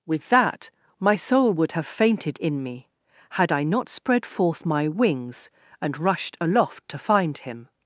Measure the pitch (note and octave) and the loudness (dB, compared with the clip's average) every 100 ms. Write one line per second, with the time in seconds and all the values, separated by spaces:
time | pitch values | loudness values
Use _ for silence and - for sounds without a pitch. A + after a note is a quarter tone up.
0 | - D#3 - B3 G#3+ - - _ _ _ | -2 -4 4 4 4 -2 -16 _ _ _
1 | G3 G#3 - C4 B3 E3 D#3+ E3+ D3+ - | 2 2 2 4 4 2 0 -2 -6 2
2 | A3 A3 D#3+ C#3+ E3 C#3+ C3 B2 _ _ | 2 2 -2 -4 -4 -2 -6 -10 _ _
3 | _ _ _ - E3+ C#3+ D3+ A3 B3+ - | _ _ _ -2 0 2 2 0 -2 -8
4 | - B3 - - F3 D#3+ E3+ D3+ D3+ E3+ | 0 0 -2 -2 0 0 -2 0 -2 0
5 | A#3+ C3 B2 A#2 - _ _ - D#3 C#3+ | 0 0 -6 -12 -18 _ _ -8 -6 -2
6 | F3+ F3+ - - E3 A3+ D#3+ - - C#3+ | -2 -2 -6 -4 0 2 0 -4 -14 -12
7 | - G#3 E3+ C#3 C3 A#2 B2 _ | 2 2 2 -6 -12 -14 -16 _